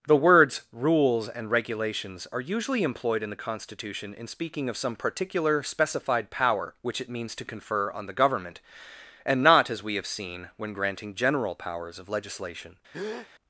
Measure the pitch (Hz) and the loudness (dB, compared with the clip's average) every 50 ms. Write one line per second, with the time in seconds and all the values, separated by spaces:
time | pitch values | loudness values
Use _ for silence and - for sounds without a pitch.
0 | _ - 151 139 143 175 180 170 151 131 - - - _ - 117 127 156 165 156 | _ 6 4 6 8 8 10 10 8 8 4 -10 -12 _ -8 -2 2 4 6 6
1 | 143 127 120 113 107 - - 120 110 107 117 117 113 - 113 107 110 110 107 - | 6 4 4 2 -2 -4 -8 -8 -2 2 2 2 2 0 -4 -2 -2 -2 -2 -4
2 | - 98 95 90 - - - 123 127 143 202 233 220 - 269 240 185 143 117 - | -8 -8 -10 -12 -12 -8 -6 -6 -4 -2 -4 -4 -2 -2 0 2 2 0 0 -2
3 | - 120 110 110 107 104 104 - - - 110 104 - - 107 - - 104 95 - | -2 0 0 0 -2 -4 -6 -8 -6 -6 -6 -6 -8 -14 -12 -10 -10 -8 -8 -8
4 | - 101 104 - 117 110 - _ 165 160 - 151 135 123 110 - - 123 113 - | -10 -10 -10 -12 -12 -12 -8 _ -8 -6 -4 -4 -4 -2 -4 -2 -4 -4 -4 -2
5 | - 117 - - 190 190 - 180 156 156 151 147 131 - - - 156 147 - - | -4 -4 -2 -2 -6 -2 -2 0 2 2 2 0 -2 -4 0 0 0 0 0 -4
6 | - - 123 117 107 _ - - 131 123 110 95 87 85 - _ - 120 113 - | 0 0 0 0 0 _ -2 2 2 4 4 2 0 -6 -10 _ -6 -4 -4 -4
7 | 127 120 123 120 117 110 - - 117 - 117 104 - - 110 104 101 101 - 101 | -6 -6 -6 -6 -6 -6 -8 -10 -10 -10 -10 -12 -6 -2 0 0 0 0 -4 -6
8 | 101 98 95 107 131 139 131 101 90 87 - - _ - - - - - - - | -8 -6 2 4 4 4 4 0 -6 -8 -14 -16 _ -20 -20 -20 -20 -20 -20 -20
9 | - - - - - - 135 127 131 156 165 147 127 - 120 98 98 107 104 98 | -20 -20 -20 -8 -2 0 0 6 6 8 8 6 4 0 -6 -8 -6 -6 -6 -6
10 | 90 - - - 101 90 87 87 90 - _ - 107 107 101 98 98 98 98 - | -6 -6 -10 -8 -8 -10 -10 -12 -12 -16 _ -10 -10 -8 -6 -4 -4 -4 -4 -4
11 | 110 104 98 95 123 135 151 139 113 95 87 - - 90 85 85 85 85 85 92 | -10 -12 -4 0 0 0 2 2 -2 -2 -4 -6 -8 -8 -8 -8 -8 -10 -12 -14
12 | 90 92 107 107 101 101 - - 98 87 85 - - 85 87 _ _ - - 165 | -8 -4 -4 -4 -4 -6 -10 -10 -10 -10 -10 -12 -16 -16 -20 _ _ -16 -12 -10
13 | 196 214 226 240 220 - - _ _ | -8 -8 -8 -12 -14 -18 -20 _ _